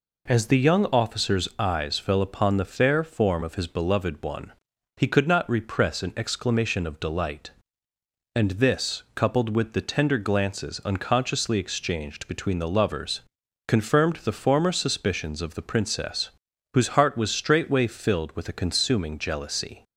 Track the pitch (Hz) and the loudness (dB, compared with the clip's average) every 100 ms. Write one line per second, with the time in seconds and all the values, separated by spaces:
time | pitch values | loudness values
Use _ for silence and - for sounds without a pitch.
0 | _ _ - 120 107 135 139 185 202 123 | _ _ 2 2 4 4 6 4 4 2
1 | 113 - - 98 - - 101 82 73 - | 2 -2 0 0 0 -2 0 0 -2 -6
2 | - 98 95 - 104 98 92 - 131 151 | 0 0 0 0 2 2 -2 0 2 2
3 | 160 - 104 85 82 - 85 90 85 101 | -4 0 2 2 -4 -4 -4 -2 0 0
4 | 90 73 76 - - _ _ _ _ _ | 0 -6 -8 -8 -12 _ _ _ _ _
5 | 127 143 139 175 - 117 - - 92 - | 2 2 4 0 2 -4 -2 0 0 0
6 | 92 - 110 - 123 117 113 98 82 76 | -6 -6 -6 -4 0 0 0 -2 -4 -4
7 | 80 82 80 73 - _ _ _ _ _ | -4 -2 -4 -6 -16 _ _ _ _ _
8 | _ _ _ 117 104 95 131 95 - - | _ _ _ 0 0 2 2 2 -4 -6
9 | _ - 110 127 113 110 113 - - - | _ -2 0 2 0 0 0 -4 -2 0
10 | 147 131 101 101 98 - - - 104 98 | 0 0 2 2 0 -4 -10 -6 -4 -4
11 | - 123 131 139 - 107 90 - - 85 | 2 0 2 -4 0 -2 -2 -6 -4 -4
12 | 73 - - 90 - 87 82 101 98 73 | -6 -12 -10 -6 -2 -2 0 2 0 -2
13 | - - _ _ _ _ - 113 107 147 | -6 -10 _ _ _ _ 0 0 4 4
14 | 160 165 - - - 143 180 175 139 - | 4 0 -6 -2 2 2 2 0 -4 -2
15 | 104 87 80 78 82 104 - 117 107 - | -2 -2 -6 -6 -6 -8 -2 -2 0 -4
16 | - - - _ _ _ _ 131 113 - | -6 -6 -8 _ _ _ _ 0 4 4
17 | 143 120 107 - - 156 - 135 117 - | 2 2 -2 -2 2 2 4 2 0 0
18 | - 87 78 - 85 - 87 - - 120 | 0 0 -2 -8 -8 -4 -2 0 0 0
19 | 80 76 - 76 71 - - - _ | 0 -6 -4 -6 -6 -8 -8 -14 _